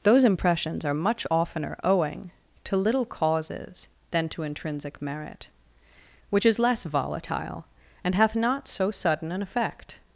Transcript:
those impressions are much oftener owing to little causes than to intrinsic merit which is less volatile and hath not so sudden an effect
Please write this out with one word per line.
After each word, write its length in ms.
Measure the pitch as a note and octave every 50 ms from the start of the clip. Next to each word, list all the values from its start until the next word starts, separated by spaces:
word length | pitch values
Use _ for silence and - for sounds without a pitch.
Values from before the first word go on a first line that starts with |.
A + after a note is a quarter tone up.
| _
those 220 | G#3 A#3 C4+ C4
impressions 580 | A3+ F#3+ - - F3+ E3+ E3 - D#3+ E3 E3 E3+
are 120 | D3 C#3+
much 320 | D3+ E3 G3+ A#3+ - - -
oftener 480 | E3 E3 E3+ - - E3 D3+ D3 D3+ - -
owing 480 | F3+ G3 F#3 D#3 D3 D#3 F3+ G3 F3 _ _ _ _ _ _ _
to 120 | - G3+
little 300 | F#3+ F#3+ G#3+ A#3+ C4+ A#3+
causes 840 | - - - D#3+ D#3 D#3+ D#3+ D#3 - - - - - F3+ - - - _ _ _ _
than 200 | - E3 E3 D#3
to 140 | - - D#3
intrinsic 580 | D3 D3 - - D#3+ D3 D3 D3 C#3+ - -
merit 480 | D3 C#3+ C#3+ D3+ D3+ D#3+ - _ - - _ _ _ _ _ _ _ _ - - - - - - _ _
which 140 | G3+ G3+ -
is 120 | A3+ G#3+
less 280 | A#3 A#3 B3 A#3+ A3 -
volatile 800 | D#3 D3 C#3+ C3 C#3+ D3 - - - - C#3 D#3 - - E3 - _ _ - - - - - -
and 120 | F3+ F3+
hath 200 | F#3 A3 G#3+ A3
not 320 | A3+ A3+ A#3+ C4+ C#4 -
so 220 | - - - F#3+ G3+
sudden 420 | G#3+ - - F3 D#3 D#3+ E3 D#3+
an 120 | F3 F#3+ G3+
effect 560 | - - B3 A3 D#3 - - - - - - _ _ _